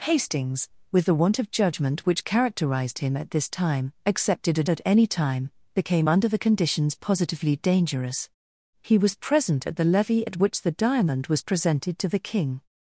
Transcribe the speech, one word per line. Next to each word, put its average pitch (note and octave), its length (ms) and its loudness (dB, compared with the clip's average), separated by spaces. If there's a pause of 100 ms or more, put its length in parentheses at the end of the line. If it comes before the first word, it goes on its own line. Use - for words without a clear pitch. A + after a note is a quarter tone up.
Hastings, C3+ 640 -2 (240)
with F3+ 140 2
the F#3 80 4
want E3+ 240 2
of A#3 140 -4
judgment D#3 560 0
which F3 180 -2
characterized D3+ 760 -2
him C3+ 160 -2
at C#3 140 -6
this D3+ 180 -2
time, C#3+ 460 -2 (140)
accepted F#3 500 0
a D#3 100 0
at E3+ 180 0
any G#3+ 220 4
time, C3+ 460 -2 (220)
became D#3+ 340 2
under F#3+ 180 4
the G#3 160 -2
conditions D#3 540 0
positively E3+ 580 0
dangerous. C#3+ 760 -2 (540)
He A3 160 4
was G3 160 2
present A3 500 0
at - 120 -6
the E3 80 0
Levee G#3+ 420 2
at F3+ 120 -8
which G3+ 240 0
the D#3+ 100 0
diamond G3 560 0
was D#3 160 0
presented E3+ 540 -2
to F3+ 100 -2
the G3 100 -2
King. C#3 420 -4 (220)